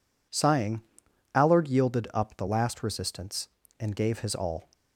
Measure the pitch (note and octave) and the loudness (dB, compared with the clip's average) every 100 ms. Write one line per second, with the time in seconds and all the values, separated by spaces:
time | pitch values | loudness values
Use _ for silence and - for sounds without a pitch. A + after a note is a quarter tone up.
0 | _ _ _ - D3 D3+ G#2 A2+ _ _ | _ _ _ 0 2 2 0 -4 _ _
1 | _ _ _ C3 D3+ E3+ D3+ C3 B2+ A#2+ | _ _ _ 2 6 4 4 2 2 0
2 | A2 A2 G#2+ - F#2+ A2 A#2 - A2+ - | -2 -2 -4 -4 -2 0 0 -2 -6 -4
3 | F#2+ - F#2 - - _ _ _ G#2 G2+ | -8 -8 -10 -10 -12 _ _ _ -6 -2
4 | A2 A#2 G#2 - F#2 D#2+ _ _ _ | -2 -2 -6 -4 -4 -6 _ _ _